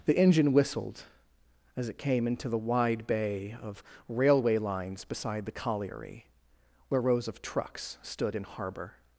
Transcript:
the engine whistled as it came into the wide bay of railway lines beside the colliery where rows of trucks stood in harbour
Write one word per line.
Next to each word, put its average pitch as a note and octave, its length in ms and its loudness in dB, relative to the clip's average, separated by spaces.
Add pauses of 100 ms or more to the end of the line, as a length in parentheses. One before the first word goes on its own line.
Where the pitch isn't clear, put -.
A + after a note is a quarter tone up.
the D3+ 120 4
engine D#3+ 340 8
whistled A#2 520 2 (720)
as B2 100 -4
it A2 120 -8
came B2+ 260 0
into A#2+ 240 -2
the A2+ 80 0
wide A#2 480 0
bay G#2 560 -2
of G#2 220 -12 (260)
railway A#2+ 480 4
lines F#2+ 480 -4
beside G#2+ 400 -6
the G#2+ 60 -6
colliery G2+ 760 -6 (640)
where C3+ 120 2
rows A#2+ 260 2
of - 140 -10
trucks - 600 -8
stood G#2+ 320 -4
in G2+ 100 -4
harbour F#2+ 500 -8 (240)